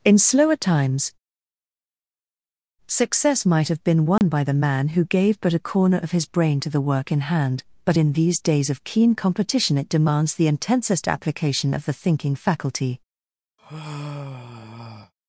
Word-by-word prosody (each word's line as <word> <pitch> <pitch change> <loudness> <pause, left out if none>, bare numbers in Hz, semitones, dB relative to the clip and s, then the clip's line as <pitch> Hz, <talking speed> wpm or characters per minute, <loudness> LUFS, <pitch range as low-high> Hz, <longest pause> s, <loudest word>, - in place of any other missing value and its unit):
In 205 0 +7
slower 290 +9 +6
times 140 - -1 1.7
success 265 0 +2
might 160 -4 +2
have 165 -1 -4
been 165 -2 +2
won 200 +1 +2
by 150 -2 -1
the 140 0 -2
man 140 -1 0
who 175 +2 0
gave 195 +5 +1
but 180 -2 0
a 165 - 0
corner 185 +2 +1
of 165 -2 -7
his 170 -2 -1
brain 160 -4 0
to 155 - -6
the 145 - -1
work 135 0 -3
in 150 -2 0
hand, 140 -4 -2 0.2
but 175 -3 +2
in 150 -3 +2
these 165 +3 +1
days 150 -3 0
of 140 -2 -6
keen 230 +1 +3
competition 205 - 0
it 140 - -5
demands 155 -1 +1
the 165 - +1
intensest 195 - 0
application 145 -3 -2
of - - -6
the 150 - -4
thinking 145 -1 -2
faculty. 135 - -4
160 Hz, 155 wpm, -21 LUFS, 145-185 Hz, 1.7 s, In